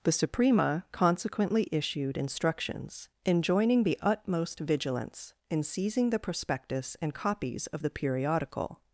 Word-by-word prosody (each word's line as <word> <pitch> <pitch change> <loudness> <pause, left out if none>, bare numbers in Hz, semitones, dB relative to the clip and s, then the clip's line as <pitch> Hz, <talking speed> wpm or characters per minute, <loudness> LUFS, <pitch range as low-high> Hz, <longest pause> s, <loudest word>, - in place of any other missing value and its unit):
The 165 - +4
Suprema 175 - +3
consequently 205 +3 +2
issued 145 -3 -1
instructions 160 +4 -3
enjoining 190 +7 +4
the 180 - +1
utmost 195 -5 0
vigilance 140 -6 -3 0.2
in 160 -2 +1
seizing 210 - 0
the 225 - +2
prospectus 130 -9 -4
and 155 -2 -2
copies 140 - -3
of 155 0 -8
the 150 - 0
periodical. 140 +1 -2
165 Hz, 120 wpm, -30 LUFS, 145-205 Hz, 0.2 s, The